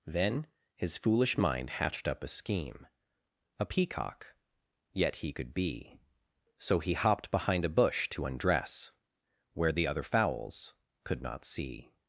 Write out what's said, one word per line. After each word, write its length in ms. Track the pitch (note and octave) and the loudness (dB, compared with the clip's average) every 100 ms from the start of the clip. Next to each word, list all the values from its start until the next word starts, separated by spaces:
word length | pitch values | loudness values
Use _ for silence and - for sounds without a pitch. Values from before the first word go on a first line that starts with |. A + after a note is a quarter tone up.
Then 420 | - E2 G2 B2+ D#3 _ _ | -2 0 2 0 -6 _ _
his 220 | _ F2 - | _ -4 0
foolish 400 | A2 A2+ B2 - | 2 4 4 4
mind 320 | F2 B1+ C2 | 2 2 -4
hatched 360 | - D#2 - D2+ | -4 -4 -2 -4
up 160 | - | -4
a 40 | C#2 | -2
scheme 600 | - - G2 C#2 A1+ C2 _ _ _ _ _ _ - | -4 0 -2 -4 -10 -20 _ _ _ _ _ _ -6
A 60 | |
peacock 720 | G#2 - F3+ - G1+ - - _ _ _ _ _ _ | -2 0 0 -2 -6 -8 -20 _ _ _ _ _ _
yet 240 | G2 E2 - | 0 0 0
he 160 | D#2 | -8
could 220 | - B1 | -6 -6
be; 460 | F#2 F2+ A#1 - - _ _ _ _ _ _ | -2 -2 -4 -12 -20 _ _ _ _ _ _
So 200 | - F2+ | 0 0
he 140 | E2 | 2
hopped 380 | F2 A2 G#2 - | 2 2 2 0
behind 340 | F#2+ - F#2 | -2 2 0
a 40 | E2 | 2
bush 400 | E2 G#2+ - - | 4 4 2 -4
to 160 | - | -2
undress 680 | C#2 C2 F2+ E2 - - - _ _ _ _ _ _ | -4 0 2 2 2 -2 -4 _ _ _ _ _ _
Where 200 | - E2 | 0 2
the 140 | D#2 D2+ | 2 0
other 160 | D2 | 0
fowls 720 | C#2 A2+ G2 A#1 G#1+ - - _ _ _ | 0 2 2 0 -4 -4 -4 _ _ _
could 180 | - C3+ | -6 -4
not 220 | B1 A#1 | -4 -6
see. 500 | - - C#2 A1+ - _ | -4 -4 -4 -8 -16 _